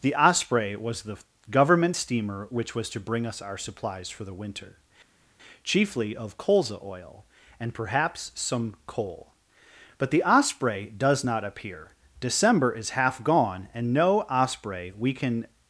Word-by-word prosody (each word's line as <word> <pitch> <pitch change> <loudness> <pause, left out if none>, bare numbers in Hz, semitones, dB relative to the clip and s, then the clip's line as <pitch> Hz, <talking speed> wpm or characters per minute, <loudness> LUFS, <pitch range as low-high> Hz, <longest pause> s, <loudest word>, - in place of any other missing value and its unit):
The 135 +2 +1
"Osprey" 120 - +4
was 115 +2 -6
the 105 -2 -10 0.3
Government 170 +5 +5
steamer 105 -7 -3
which 120 -1 -5
was 115 -1 -4
to 115 - -6
bring 115 +3 -3
us 115 -3 -8
our 100 0 -9
supplies 95 -2 -8
for 110 - -12
the 95 -2 -13
winter, 100 +1 -12 0.8
chiefly 130 - 0
of 110 -2 -11
colza 185 - +2
oil, 95 -2 -15 0.3
and 115 0 -7
perhaps 115 -1 -2
some 115 -4 -3
coal. - - -8 0.7
But - - -1
the - - +3
"Osprey" 105 +3 +3
does 140 0 +3
not 115 -4 -1
appear. 100 -1 -11 0.3
December 130 - +4
is 115 +3 -6
half 130 -1 +2
gone, 105 - +2
and 120 +1 -3
no 185 +8 +5
"Osprey." 120 - -2
We 130 +4 0
can 125 -3 -3
115 Hz, 150 wpm, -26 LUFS, 105-130 Hz, 0.8 s, Government